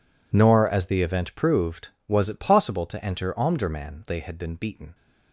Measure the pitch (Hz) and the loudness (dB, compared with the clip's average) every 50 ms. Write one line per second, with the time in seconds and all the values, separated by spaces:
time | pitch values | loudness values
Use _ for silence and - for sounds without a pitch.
0 | _ _ _ _ _ _ - 101 107 113 113 110 110 - - 101 92 - 98 92 | _ _ _ _ _ _ 4 6 6 8 8 6 4 2 0 -2 0 0 0 0
1 | 90 82 92 90 87 - _ - - 165 160 107 85 82 80 - - - _ _ | 0 0 0 -2 -4 -4 _ -2 0 0 2 2 0 -2 -6 -10 -16 -20 _ _
2 | _ - 104 104 98 104 104 _ - - 196 208 - - 101 92 85 - - 101 | _ 0 0 0 0 0 -4 _ 2 4 4 4 4 0 -4 -4 -6 -6 -8 -8
3 | - 98 90 - 92 92 - - 123 160 175 139 104 82 78 73 73 73 76 78 | -6 -6 -6 -4 -4 -6 -2 -2 -2 0 0 0 -2 -4 -4 -6 -8 -10 -12 -14
4 | - - 87 82 78 - 82 85 87 82 82 82 - 107 - _ - 76 82 _ | -8 -8 -8 -6 -6 -10 -10 -8 -8 -8 -6 -6 -8 -8 -8 _ -18 -18 -18 _
5 | _ _ _ _ _ _ | _ _ _ _ _ _